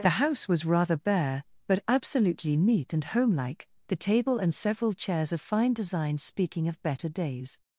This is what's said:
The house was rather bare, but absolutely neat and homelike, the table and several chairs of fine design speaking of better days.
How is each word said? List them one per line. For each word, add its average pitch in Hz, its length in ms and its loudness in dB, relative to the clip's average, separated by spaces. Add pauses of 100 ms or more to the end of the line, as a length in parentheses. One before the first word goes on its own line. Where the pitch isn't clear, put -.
The 202 160 4
house 277 300 0
was 165 180 2
rather 170 320 2
bare, 147 460 -2 (240)
but 190 200 2
absolutely 185 680 0
neat 180 380 2
and 156 100 0
homelike, 165 640 -2 (200)
the 170 100 -2
table 233 400 0
and 170 160 0
several 214 400 0
chairs 165 400 -2
of 160 80 -4
fine 233 320 0
design 160 440 -2
speaking 170 520 -2
of 160 120 -8
better 156 280 -2
days. 131 500 -6 (200)